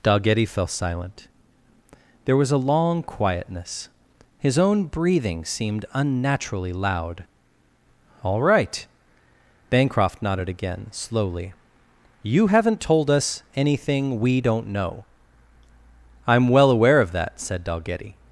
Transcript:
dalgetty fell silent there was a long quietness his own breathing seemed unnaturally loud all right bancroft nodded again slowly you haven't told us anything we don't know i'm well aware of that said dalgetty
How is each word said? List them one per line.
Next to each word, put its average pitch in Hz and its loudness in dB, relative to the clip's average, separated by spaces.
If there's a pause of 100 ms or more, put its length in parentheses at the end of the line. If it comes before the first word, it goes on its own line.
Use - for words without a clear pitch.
dalgetty 107 4
fell 92 -2
silent 87 -8 (960)
there 131 4
was 139 2
a 147 2
long 160 0
quietness 90 -6 (500)
his 131 0
own 196 2
breathing 139 -2
seemed 107 -4
unnaturally 131 -2
loud 90 -4 (1000)
all 101 0
right 170 0 (840)
bancroft 123 0
nodded 95 -2
again 92 -8
slowly 92 -4 (720)
you 156 2
haven't 220 2
told 156 2
us - 0 (120)
anything 139 0
we 127 2
don't 113 0
know 101 -6 (1200)
i'm 123 4
well 135 6
aware 123 6
of 90 0
that 87 -6
said 90 -8
dalgetty 87 -8 (140)